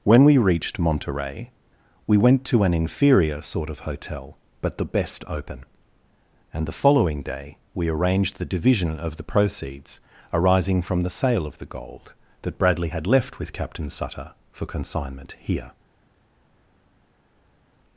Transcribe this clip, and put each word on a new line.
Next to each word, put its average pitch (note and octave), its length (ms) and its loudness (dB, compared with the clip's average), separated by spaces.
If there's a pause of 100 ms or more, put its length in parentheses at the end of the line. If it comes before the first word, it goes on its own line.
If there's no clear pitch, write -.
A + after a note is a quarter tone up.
When A#2+ 220 8
we D3 140 8
reached F2+ 400 2
Monterey, D#2 720 -2 (560)
we G#2 100 4
went B2+ 280 6
to A2 180 2
an F2+ 100 2
inferior D#2+ 720 2
sort D#2 260 -4
of D2+ 120 -10
hotel, C#2+ 580 -10 (200)
but - 200 -4
the F2+ 120 -4
best - 360 -4
open; C#2+ 360 -8 (880)
and D#2+ 140 -4
the D2+ 140 -8
following G2 420 2
day C2+ 380 -10 (160)
we F2 120 -2
arranged F2+ 520 0
the E2 120 -6
division F2+ 480 0
of D#2 180 -6
the - 120 -12
proceeds C#2 720 -2 (340)
arising F#2 480 2
from F2+ 200 -2
the F2+ 140 -2
sale A#2 300 0
of C#2+ 140 -12
the D2 80 -12
gold B1 460 -14 (280)
that - 160 -6
Bradley F2 320 2
had D#2+ 180 -6
left B2 340 2
with - 120 -8
Captain D#2 380 -6
Sutter - 420 -8 (200)
for - 140 -8
consignment C#2 720 -6
here. C2 340 -4 (2250)